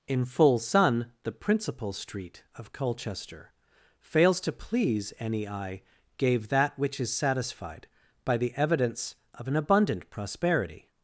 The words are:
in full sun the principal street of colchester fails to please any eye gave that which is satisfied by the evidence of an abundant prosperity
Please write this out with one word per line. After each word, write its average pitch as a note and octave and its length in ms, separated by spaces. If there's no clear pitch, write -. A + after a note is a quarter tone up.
in B2+ 180
full B2+ 340
sun A#2+ 520
the A#2 80
principal B2+ 600
street - 500
of - 180
colchester - 800
fails F3 420
to - 100
please B2+ 680
any A2 280
eye G2+ 340
gave B2 300
that C#3 300
which C#3 220
is A#2+ 140
satisfied C3 760
by B2 120
the A#2+ 180
evidence C#3 600
of - 140
an C3+ 80
abundant D#3 540
prosperity G#2 800